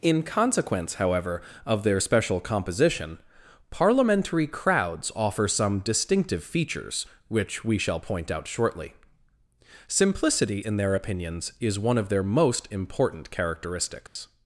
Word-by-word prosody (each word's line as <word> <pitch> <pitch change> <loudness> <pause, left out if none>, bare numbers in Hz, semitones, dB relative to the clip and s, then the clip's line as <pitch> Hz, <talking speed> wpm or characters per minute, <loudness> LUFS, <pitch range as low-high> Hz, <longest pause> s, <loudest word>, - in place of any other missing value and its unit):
In 160 -1 +3
consequence, 210 - 0
however, 90 -2 -1 0.2
of 110 -2 0
their 100 -3 +3
special 95 -2 +2
composition 90 - 0 0.5
parliamentary 200 - +3
crowds 115 - 0
offer 105 -1 0
some 100 -1 +2
distinctive 115 - +1
features, 165 -2 -3 0.2
which 105 -3 -2
we 110 -2 +1
shall - - -1
point - - -6
out - - -5
shortly. - - -3 0.9
Simplicity 195 - +3
in 105 0 -3
their 100 -1 +1
opinions 90 -4 -4
is 105 -4 -1
one 120 +3 +2
of 100 -3 -2
their 100 -1 +1
most 110 +4 +2
important 95 -1 -3
characteristics. 85 +1 -5
105 Hz, 125 wpm, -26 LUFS, 95-155 Hz, 0.9 s, In